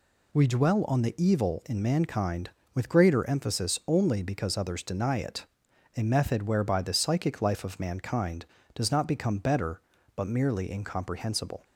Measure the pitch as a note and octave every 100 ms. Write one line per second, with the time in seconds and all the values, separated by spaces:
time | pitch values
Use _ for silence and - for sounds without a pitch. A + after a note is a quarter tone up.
0 | _ _ _ D3+ C#3 B2 D3 G#3 - C3
1 | A#2 - F3 F3 F#2+ E2 - G#2 A2 C#3+
2 | E3 A2+ F#2 E2+ F2 _ _ C3+ - E3+
3 | F#3 C3 - C#3 A2 - F2+ - - E3+
4 | G3 G#2 F2+ F#2 G2+ G2 F#2 F2 - F#2
5 | B2 B2+ - - - _ _ _ _ -
6 | A2 C3+ C#3+ A2+ G#2 G#2+ G#2 F#2+ F2 -
7 | - E3+ D#3 - G#2 G#2 F#2+ - F2+ F2+
8 | - B2 F#2 E2 - _ _ - A2+ D3
9 | D#3 C#3+ B2 G2+ B2+ C#3+ E2 - _ _
10 | _ - G2 A#2+ C#3 G2+ F#2 G2+ G#2 F#2+
11 | F2 F2+ A2+ G#2 - - _